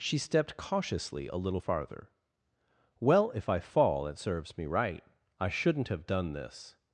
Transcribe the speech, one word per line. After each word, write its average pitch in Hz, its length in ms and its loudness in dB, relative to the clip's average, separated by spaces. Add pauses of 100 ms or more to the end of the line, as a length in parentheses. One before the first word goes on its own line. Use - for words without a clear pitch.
She - 140 0
stepped - 400 0
cautiously 85 680 -4
a - 100 -8
little 92 240 0
farther. 78 540 -4 (880)
"Well, 185 320 6
if 107 180 -4
I 92 100 2
fall 85 460 4
it 73 140 -6
serves 85 360 -4
me 82 120 -6
right. 92 360 0 (360)
I 92 80 0
shouldn't 147 400 0
have 82 180 -4
done 92 280 0
this!" - 420 -10 (180)